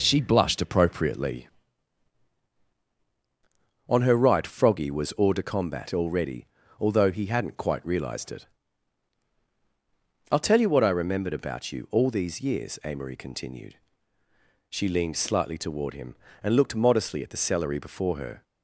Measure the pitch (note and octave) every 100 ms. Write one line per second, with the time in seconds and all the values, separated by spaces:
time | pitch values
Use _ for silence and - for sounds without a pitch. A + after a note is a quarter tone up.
0 | - C#3+ B2+ A2+ C#2+ - - G2 F2 -
1 | D#2 G#1 C#2 B1 - _ _ _ _ _
2 | _ _ _ _ _ _ _ _ _ _
3 | _ _ _ _ _ _ _ _ - B2
4 | B2+ A#2+ B2+ F2+ - - B2 F#2+ C#2+ C#2+
5 | D2+ - G2+ F#2+ - G#2 F2 C2+ - F2+
6 | E2+ F2 D2+ B1 - _ _ - G#2+ G#2+
7 | G2 F#2 G2+ A#2+ G2 - F#2 C#2 E2 F2
8 | C2 A1+ - B1 - _ _ _ _ _
9 | _ _ _ _ _ _ _ _ _ _
10 | _ _ _ D3+ - A3+ A3 C#3+ G#2+ F2
11 | F2 F#2+ F#2 - D2 B1 - C2+ - A2
12 | B2+ A2 F2 D#2+ C3+ F#2 G#1+ - D2+ D2
13 | C2+ C2 C2+ B1 C2 B1 G#1 - _ _
14 | _ _ _ _ _ _ _ - G2+ F2
15 | E2+ D2+ - G2+ D2+ E2 E2+ D2 C#2+ C#2+
16 | B1 - - - G2+ A#2+ C3+ A2+ A#2+ A2+
17 | - D2+ - - - F2 D2+ D2 C2+ -
18 | F#2+ D2 B1 A1 _ _